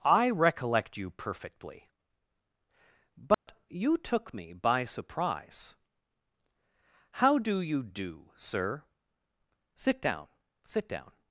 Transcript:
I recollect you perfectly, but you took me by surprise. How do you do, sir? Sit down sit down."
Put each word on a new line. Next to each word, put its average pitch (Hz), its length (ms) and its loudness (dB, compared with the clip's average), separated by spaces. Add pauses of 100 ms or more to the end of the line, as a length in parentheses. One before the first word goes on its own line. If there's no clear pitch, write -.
I 214 280 6
recollect 143 640 2
you 95 140 -6
perfectly, - 760 -10 (1300)
but 147 360 0 (180)
you 262 300 -2
took 233 340 -4
me 87 180 -12
by 120 320 2
surprise. - 920 -8 (1400)
How 277 240 6
do 214 240 0
you 151 220 -2
do, 90 520 -8
sir? 107 500 -4 (920)
Sit - 260 -2
down 78 260 -4 (380)
sit - 220 -6
down." 69 240 -10 (200)